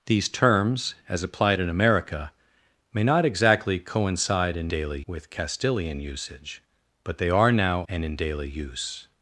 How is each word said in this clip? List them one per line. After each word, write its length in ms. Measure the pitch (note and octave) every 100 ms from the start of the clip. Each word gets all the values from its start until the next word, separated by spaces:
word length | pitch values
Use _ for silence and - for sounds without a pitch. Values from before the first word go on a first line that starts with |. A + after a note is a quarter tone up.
| -
These 220 | G#2+ -
terms, 640 | - B2+ G2+ G#2 B2+ - - -
as 140 | F#2
applied 380 | F2+ - G#2 F#2+
in 100 | F2
America, 640 | E2+ A#2 G2 - D#2 D2+ _ _ _ _ _ _
may 100 | G#2+
not 220 | A2+ E3
exactly 540 | D#3+ F#2+ A2+ G#2+ - F#2
coincide 800 | - A2+ G2+ F2+ - F#2+ F2+ E2+
in 160 | E2
daily 340 | D#2+ D2+ C#2+ D2
with 240 | E2 -
Castilian 720 | - D#2 - C3 A#2+ E2 C#2+
usage, 640 | C#2+ C#2+ - - - - _ _ _ _
but 160 | - E2+
they 120 | F2
are 220 | F#2 A#2
now 320 | A#2 F#2+ F2+ E2+
And 160 | F2+
in 120 | D#2+ D2
daily 340 | D#2 D2 C#2+
use. 580 | D2+ C#2 B1 - - - _